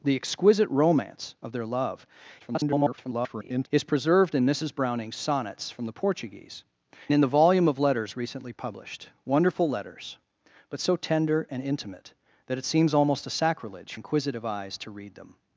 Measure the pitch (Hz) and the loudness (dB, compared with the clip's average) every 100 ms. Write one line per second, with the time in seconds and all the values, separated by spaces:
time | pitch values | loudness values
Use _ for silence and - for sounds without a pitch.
0 | 143 135 - - 190 208 214 139 156 156 | 0 0 -2 4 4 6 2 4 4 4
1 | 98 - - - 117 120 113 123 123 90 | 0 -10 -16 -12 -10 -8 -4 -4 -4 -6
2 | - - - - - 117 147 143 139 - | -16 -20 -20 -20 -6 -2 0 2 2 -2
3 | 127 117 123 110 - 127 131 147 - 147 | -8 -6 -6 -8 -4 -4 0 0 2 -2
4 | 135 185 185 143 127 143 151 - 127 120 | 4 4 4 2 2 0 -4 -2 -2 -2
5 | 110 - - 143 107 - - - 113 - | -6 -6 -2 -2 -2 -8 -12 -8 -10 -2
6 | 196 185 104 98 - - _ _ _ - | -2 -2 -8 -14 -18 -20 _ _ _ -20
7 | - 147 135 143 170 185 165 131 143 123 | 0 4 4 6 6 6 4 4 2 2
8 | 107 127 120 131 120 - 117 104 - - | -2 -6 -8 -8 -12 -10 -10 -10 -14 -16
9 | - _ - 139 175 - 165 113 92 - | -18 _ 0 4 4 2 0 0 -6 -14
10 | - - _ _ _ - _ 143 - 175 | -16 -18 _ _ _ -20 _ -4 0 0
11 | - 160 156 156 156 127 139 143 104 90 | 2 2 2 0 -2 -6 -4 -4 -6 -14
12 | - _ _ _ - 131 - 160 160 147 | -20 _ _ _ -8 -6 0 4 4 4
13 | 147 135 - - 160 160 110 95 92 - | 4 0 -4 -2 -2 -2 -8 -12 -14 -16
14 | - 151 139 120 113 104 98 - - 101 | -2 -2 -2 -6 -6 -6 -8 -12 -12 -12
15 | 101 104 87 - _ | -14 -16 -20 -20 _